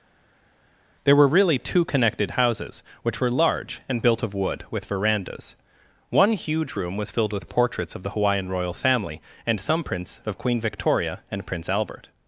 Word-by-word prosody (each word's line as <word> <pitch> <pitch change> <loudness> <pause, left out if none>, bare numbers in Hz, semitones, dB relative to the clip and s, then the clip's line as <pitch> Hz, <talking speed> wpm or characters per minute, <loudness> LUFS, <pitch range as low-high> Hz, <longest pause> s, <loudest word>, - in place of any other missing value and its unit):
There 140 0 +7
were 145 -1 +8
really 170 -3 +5
two 175 +7 +1
connected 115 - +1
houses, 120 -3 0 0.2
which - - -2
were 125 -1 +2
large 160 +6 +1
and 120 -3 -2
built 120 -1 +3
of 105 -3 -3
wood, 95 -1 -2
with - - -5
verandas. 100 0 -1 0.5
One 205 +3 +5
huge 160 - -2
room 95 -1 -4
was 105 0 -3
filled 110 -3 0
with 100 - -5
portraits 120 -9 0
of 90 - -9
the 100 - -3
Hawaiian 100 -3 0
royal 90 -1 -2
family 110 -12 0 0.3
and 115 -3 +1
some 160 - 0
prints 90 -6 -5
of 105 -3 -4
Queen 120 -2 0
Victoria 115 -1 0
and 100 0 -5
Prince 90 -1 -5
Albert. 105 +2 -3
110 Hz, 175 wpm, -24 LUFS, 100-130 Hz, 0.5 s, were